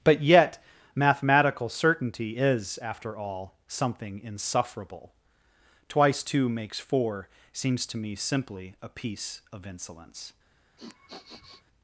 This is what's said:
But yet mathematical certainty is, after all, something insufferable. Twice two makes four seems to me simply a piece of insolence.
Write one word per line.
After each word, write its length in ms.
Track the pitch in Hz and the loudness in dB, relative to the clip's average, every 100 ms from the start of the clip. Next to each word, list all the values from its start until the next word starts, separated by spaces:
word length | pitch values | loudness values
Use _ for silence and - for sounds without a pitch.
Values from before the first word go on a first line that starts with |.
But 200 | - 147 | 6 4
yet 340 | 147 175 156 - _ - _ | 8 8 8 -2 _ -20 _
mathematical 720 | - 143 139 139 143 143 - 117 | 2 4 4 6 6 6 0 -8
certainty 680 | - 160 160 123 - 110 117 | 2 2 2 -4 -4 -8 0
is, 420 | 139 123 98 - | 2 2 -4 -10
after 340 | 120 107 113 | -10 -8 -10
all, 400 | 104 101 95 98 _ _ | -8 -8 -8 -12 _ _
something 520 | - 127 - 104 101 | -4 -2 -2 -10 -12
insufferable. 880 | 113 104 - 123 - - 95 85 - _ _ _ _ _ _ _ _ | -12 -8 0 0 0 -6 -14 -16 -18 _ _ _ _ _ _ _ _
Twice 360 | 151 143 135 | 4 4 4
two 260 | - 143 127 | -2 0 0
makes 300 | 113 107 - | -2 -8 -12
four 500 | - 135 113 98 92 _ _ | -2 0 0 -4 -10 _ _
seems 320 | - 131 123 | -4 -2 -2
to 120 | - 117 | -4 -8
me 180 | 107 | -8
simply 600 | 101 - 135 131 95 92 - | -8 -4 -4 -4 -12 -14 -16
a 80 | - | -18
piece 520 | - 120 98 - - _ | -10 -8 -8 -12 -14 _
of 140 | 107 | -16
insolence. 680 | 92 90 - 82 76 - - _ _ _ _ _ - - 1077 - - - - - _ _ | -14 -14 -14 -16 -18 -18 -20 _ _ _ _ _ -20 -20 _ -20 -20 -20 -20 -20 _ _